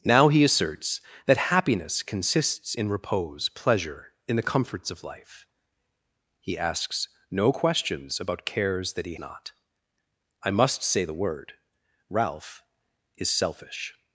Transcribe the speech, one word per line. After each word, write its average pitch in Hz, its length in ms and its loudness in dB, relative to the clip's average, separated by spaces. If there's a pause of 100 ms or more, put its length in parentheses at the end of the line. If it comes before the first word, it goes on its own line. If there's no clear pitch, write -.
Now 127 260 8
he 147 140 8
asserts - 560 0 (280)
that 135 100 8
happiness 117 640 0
consists - 720 -2
in 107 160 -2
repose, 92 600 -4
pleasure, 85 640 -2 (160)
in 117 80 0
the 113 60 0
comforts - 480 -2
of 82 120 -12
life. - 440 -16 (920)
He 90 180 -6
asks - 520 -4 (220)
no 101 220 4
questions 78 680 -4
about 90 240 -6
cares 95 480 -2
that 87 140 -6
he 82 120 -8
not. - 340 -16 (920)
I 98 80 -2
must 113 320 2
say - 220 0
the 80 100 -6
word: 80 380 -4 (560)
Ralph 90 540 -4 (540)
is - 140 -4
selfish." - 640 -4 (200)